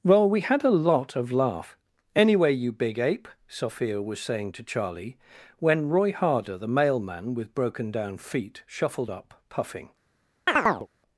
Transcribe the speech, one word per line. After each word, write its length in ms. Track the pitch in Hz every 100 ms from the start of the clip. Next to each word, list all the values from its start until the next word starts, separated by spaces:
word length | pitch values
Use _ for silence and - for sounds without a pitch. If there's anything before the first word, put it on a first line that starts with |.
"Well, 240 | 180 202 202
we 140 | 214
had 240 | - 277
a 60 | 277
lot 460 | 185 165 151 - 135
of 160 | 120
laugh, 440 | 127 131 87 - - _ _ _ -
anyway, 380 | 214 202 160
you 180 | 135 120
big 260 | 113 120 110
ape!" 300 | 127 214 - - _
Sophia 540 | - 120 - 117 104
was 200 | 104 104
saying 320 | - 113 104
to 100 | -
Charlie, 540 | 117 123 98 85 107 - _ - - _
when 320 | 160 160 147
Roy 240 | 170 202
Harder, 440 | - 175 127 101 92
the 100 | 110
mailman 680 | 131 147 131 95 85 110
with 200 | 120 110
broken 380 | - 123 - 110
down 260 | 110 104 95
feet, 460 | - 139 101 - -
shuffled 460 | - 151 - 113
up, 320 | 92 - - _
puffing. 400 | - - - - _ _ _ _ _ - - 220 175 104 _ _